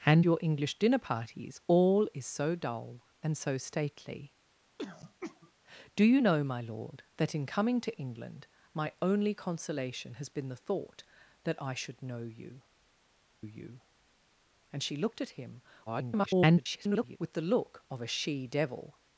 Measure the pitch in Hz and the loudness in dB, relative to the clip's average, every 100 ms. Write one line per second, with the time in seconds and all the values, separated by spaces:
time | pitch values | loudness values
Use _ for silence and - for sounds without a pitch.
0 | - 160 175 165 160 147 143 - 214 262 | 8 8 8 4 2 0 -2 0 2 2
1 | - 113 117 - - - - 175 185 196 | 0 -6 -6 -10 -14 -10 4 6 6 4
2 | 214 139 - - 147 175 143 117 120 120 | 0 -4 -8 -4 -2 -2 -4 -6 -10 -16
3 | _ _ 160 151 - 131 - 160 147 - | _ _ -4 -2 -2 -4 -4 -4 -4 -6
4 | - - 139 _ _ _ _ - 196 165 | -14 -12 -14 _ _ _ _ -12 -12 -12
5 | - _ 370 _ - _ _ - - - | -20 _ -16 _ -20 _ _ -20 -10 4
6 | 214 269 226 156 139 123 113 110 113 135 | 6 8 6 4 2 -4 -6 -8 -10 -14
7 | - - 160 156 135 - 220 247 - - | -20 -2 0 0 -2 0 2 0 -2 -6
8 | 131 117 120 113 - _ _ 160 151 - | -10 -8 -12 -14 -20 _ _ -6 -6 -2
9 | 180 208 208 208 - 165 - 147 127 120 | 0 2 0 -2 -6 -6 -4 -4 -6 -8
10 | 131 117 143 151 135 127 - 190 - - | -12 -12 -10 -8 -8 -10 -4 -4 -6 -16
11 | - - - _ - - 139 127 - 127 | -20 -20 -20 _ -6 -4 -6 -6 -8 -10
12 | 131 120 117 113 - 131 _ _ _ _ | -10 -8 -10 -12 -16 -18 _ _ _ _
13 | _ _ _ _ 107 110 113 123 _ _ | _ _ _ _ -16 -14 -16 -18 _ _
14 | _ _ _ _ _ _ _ 139 - 147 | _ _ _ _ _ _ _ -8 -6 -2
15 | 214 - 269 - 117 120 _ - - 117 | -4 -4 -10 -10 -14 -16 _ -16 -6 -6
16 | 123 151 196 185 160 170 - - 208 202 | -2 0 2 6 8 8 4 -6 0 0
17 | 127 - 170 170 160 233 - - _ 127 | -2 -6 -6 -4 2 0 0 -12 _ -8
18 | 117 - - 143 127 143 151 123 - _ | -6 -4 -4 -4 -2 -2 -2 -4 -12 _
19 | _ | _